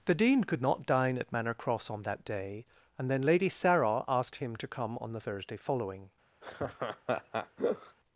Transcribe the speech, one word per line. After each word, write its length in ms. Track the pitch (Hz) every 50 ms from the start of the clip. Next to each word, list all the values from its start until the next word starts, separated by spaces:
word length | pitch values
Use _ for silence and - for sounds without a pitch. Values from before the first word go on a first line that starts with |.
| _
The 100 | - 175
Dean 280 | 156 220 247 269 269 196
could 180 | - 170 127 123
not 240 | 131 - - 139
dine 320 | - 139 131 131 131 127 123
at 120 | - -
Manor 220 | - 117 113 117 117
Cross 380 | - - 135 120 110 - -
on 100 | 110 104 101
that 220 | 107 98 - -
day, 400 | - 110 98 95 98 101 107 110 _ _ _ _ _ _
and 120 | - 131 127
then 120 | 135 135
Lady 280 | 135 147 165 180 190 175
Sarah 540 | - - - 180 180 165 127 107 110 127 -
asked 300 | - 131 123 127 - -
him 180 | - 143 120 113
to 120 | - -
come 300 | - - - 120 110 117 120
on 140 | 117 113 113
the 80 | 117
Thursday 380 | - 113 101 98 92 - 113
following. 540 | 101 - - 143 123 110 95 95 95 98 95 _ _ _ _ _ _ - - - - 147 113 - - 135 110 107 - _ - 117 - - _ - 113 - - _ - - - 208 - - - - _ _ _ _